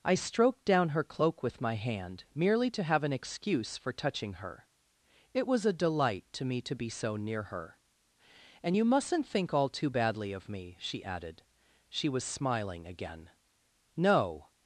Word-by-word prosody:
I 180 - +5
stroked 250 +7 +3
down 180 -4 +6
her 155 +1 +1
cloak 155 0 0
with 125 0 -3
my 115 -2 0
hand, 95 -5 -5
merely 220 - +3
to 215 -2 -2
have 155 -2 +3
an 150 -2 +1
excuse 130 - -2
for - - -5
touching 105 -3 -3
her. 90 - -12 0.7
It 260 0 +1
was 250 -4 +2
a 215 - +5
delight 155 - +1
to 135 - -5
me 125 -1 -2
to 145 - -4
be 120 -2 -5
so 110 -1 -3
near 105 +1 -4
her. 90 -4 -10 0.8
"And 175 +3 +2
you 220 +2 +5
mustn't 280 +4 +3
think 190 -10 -1
all 140 -2 +4
too 150 +3 -2
badly 110 -5 0
of 95 0 -10
me," 90 -3 -10
she - - -5
added; 85 -4 -9 0.5
she 155 - 0
was 130 -3 -1
smiling 105 - -2
again. 85 -1 -11 0.6
"No." 165 - +3
130 Hz, 175 wpm, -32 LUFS, -, 0.8 s, down